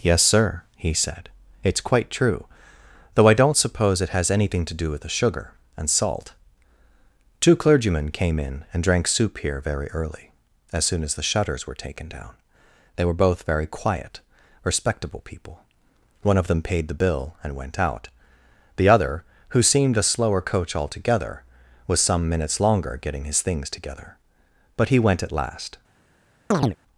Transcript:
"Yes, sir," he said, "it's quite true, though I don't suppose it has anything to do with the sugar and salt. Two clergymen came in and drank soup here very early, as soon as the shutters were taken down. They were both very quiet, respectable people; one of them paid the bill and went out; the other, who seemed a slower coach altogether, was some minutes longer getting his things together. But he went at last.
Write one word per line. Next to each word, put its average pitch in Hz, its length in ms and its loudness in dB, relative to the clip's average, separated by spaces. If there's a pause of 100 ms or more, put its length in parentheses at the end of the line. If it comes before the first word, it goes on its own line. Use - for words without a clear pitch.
"Yes, 87 220 4
sir," 104 400 2 (120)
he 82 200 -2
said, - 340 -6 (340)
"it's 92 160 0
quite - 300 0
true, - 380 -2 (640)
though 107 140 8
I 110 80 8
don't 139 220 4
suppose 98 440 0
it 90 100 -2
has 90 200 0
anything 95 360 0
to 82 80 -8
do 80 160 -4
with 73 120 -6
the 82 80 -12
sugar - 420 -2 (240)
and 78 140 -4
salt. - 420 -2 (1080)
Two 170 140 8
clergymen 107 540 2
came 80 300 -2
in 69 320 -8
and 90 100 -2
drank 90 260 2
soup - 300 -2
here 69 220 -6
very 71 300 -6
early, - 420 -8 (400)
as 90 140 -2
soon 82 180 -2
as 73 120 -6
the - 60 -8
shutters - 440 -2
were 67 80 -12
taken - 340 -14
down. 55 280 -16 (600)
They 87 80 -2
were 87 100 2
both 90 320 2
very 78 200 0
quiet, - 560 -6 (420)
respectable - 560 -4
people; - 460 -20 (560)
one 101 160 4
of 87 100 2
them 82 140 2
paid 80 260 -2
the 78 140 -4
bill 78 420 0
and 71 100 -6
went 65 240 -10
out; 76 300 -2 (680)
the 92 100 4
other, 82 380 4 (240)
who 123 120 4
seemed 135 360 2
a 101 40 0
slower 107 380 0
coach 87 360 -4
altogether, 80 680 -4 (440)
was 87 120 2
some 85 300 0
minutes 80 280 -2
longer 98 380 2
getting 71 300 -8
his 73 160 -2
things 78 260 -4
together. - 480 -14 (600)
But 117 100 2
he 131 100 4
went 104 240 2
at 80 100 -8
last. - 460 -8 (1200)